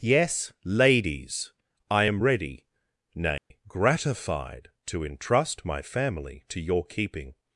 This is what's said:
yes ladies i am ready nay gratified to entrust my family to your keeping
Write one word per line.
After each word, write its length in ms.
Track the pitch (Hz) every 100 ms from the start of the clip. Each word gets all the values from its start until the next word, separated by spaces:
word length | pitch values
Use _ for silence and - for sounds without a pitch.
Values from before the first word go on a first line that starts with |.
yes 480 | 113 139 170 - - _
ladies 880 | 90 107 131 127 95 71 64 - - _ _ _ _
i 140 | 104
am 200 | 104 104
ready 460 | 123 120 76 65 _ _ _ _ _
nay 420 | 85 82 71 _ _ -
gratified 1000 | 92 110 160 151 123 - 76 62 64 - _
to 180 | - 87
entrust 640 | 76 71 - 123 156 -
my 160 | 87 71
family 640 | - 123 135 85 69 67 _
to 120 | 90
your 240 | 82 90
keeping 480 | 82 - 104 80 67 - _